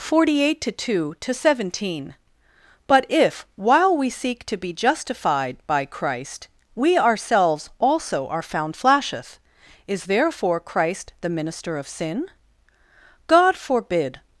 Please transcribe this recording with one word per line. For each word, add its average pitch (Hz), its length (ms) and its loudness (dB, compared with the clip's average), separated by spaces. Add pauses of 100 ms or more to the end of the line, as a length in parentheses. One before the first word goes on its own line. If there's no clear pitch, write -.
Forty 311 300 2
eight 294 300 0
to 220 100 -4
two 165 480 -4
to - 120 -6
seventeen 190 840 -2 (720)
But 269 200 6
if, 262 380 2 (100)
while 311 400 4
we 269 140 0
seek 247 380 -6
to 208 100 -4
be 180 160 -8
justified 160 840 -2 (100)
by 143 180 0
Christ, 139 640 -8 (260)
we 349 240 2
ourselves 196 720 2 (100)
also 233 480 0
are 165 140 -4
found 156 340 -6
flasheth, 262 600 0 (500)
is 196 180 -6
therefore 196 540 0
Christ 175 640 -4
the 175 80 -4
minister 160 480 -6
of 143 100 -8
sin? 175 380 -6 (1000)
God 359 280 6
forbid. 175 680 -2 (180)